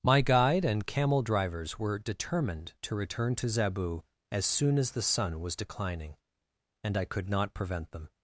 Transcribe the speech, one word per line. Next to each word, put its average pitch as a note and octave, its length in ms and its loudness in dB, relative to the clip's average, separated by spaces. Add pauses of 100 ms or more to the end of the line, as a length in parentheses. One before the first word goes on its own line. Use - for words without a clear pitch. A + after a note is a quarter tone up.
My C3+ 180 6
guide C3 440 4
and G#2+ 220 0
camel C#3+ 340 2
drivers F#2+ 560 0
were G#2 220 -2
determined G#2 800 -4
to - 140 -6
return A#2 400 -2
to B2 120 -2
Zaboo F#2+ 560 0 (280)
as G2+ 160 0
soon C#3+ 320 2
as B2+ 120 0
the - 120 -6
sun F2 380 -2
was E2+ 160 -4
declining, E2+ 600 -6 (680)
and G#2 140 -2
I F#2+ 80 0
could F#2 240 -4
not G2 240 0
prevent F2+ 400 -6
them. D#2+ 180 -12 (140)